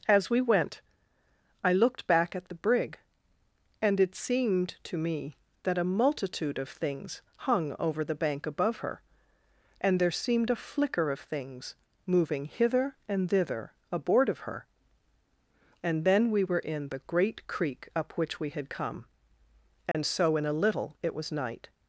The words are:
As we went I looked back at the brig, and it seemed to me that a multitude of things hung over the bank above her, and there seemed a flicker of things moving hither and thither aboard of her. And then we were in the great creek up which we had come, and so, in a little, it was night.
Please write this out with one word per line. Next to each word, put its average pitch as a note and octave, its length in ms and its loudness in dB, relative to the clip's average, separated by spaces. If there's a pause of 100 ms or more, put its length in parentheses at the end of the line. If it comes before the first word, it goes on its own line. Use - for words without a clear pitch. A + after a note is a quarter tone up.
As G3+ 220 4
we A#3+ 120 2
went A3 400 2 (800)
I F3+ 100 4
looked A3+ 340 2
back E3+ 280 4
at F#3 120 -8
the - 80 -10
brig, G3 420 0 (840)
and G3+ 180 2
it F#3 160 2
seemed G#3+ 680 0
to - 140 -6
me D#3 400 -4 (260)
that F3+ 140 0
a F3 60 0
multitude F#3 760 0
of C3+ 120 -4
things C#3 520 -6 (140)
hung E3+ 420 -2
over D#3 260 -2
the D#3 120 -2
bank D3 320 -2
above F#3 300 -2
her, - 240 -6 (760)
and F#3 200 2
there F3 120 4
seemed A#3 380 0
a B3 60 0
flicker F3 560 -2
of C#3 80 -4
things C3 560 -10 (320)
moving D#3+ 380 2
hither B3 500 0 (120)
and F#3+ 220 0
thither D3 440 0 (180)
aboard G#3 360 2
of F#3+ 120 -4
her. - 260 -10 (1160)
And D#3+ 200 0
then G#3 280 6
we G#3 120 2
were F3+ 160 0
in D3 300 -4
the C3+ 100 -6
great F#3 480 0
creek - 460 -4
up D#3+ 220 -4
which E3 240 -2
we D3+ 100 -4
had C#3 200 -6
come, A#2+ 360 -6 (840)
and D#3 180 -2
so, D#3+ 320 2
in D3+ 80 0
a D3 80 0
little, D#3 480 0
it E3+ 120 -2
was D#3 180 -6
night. C3 380 -6 (180)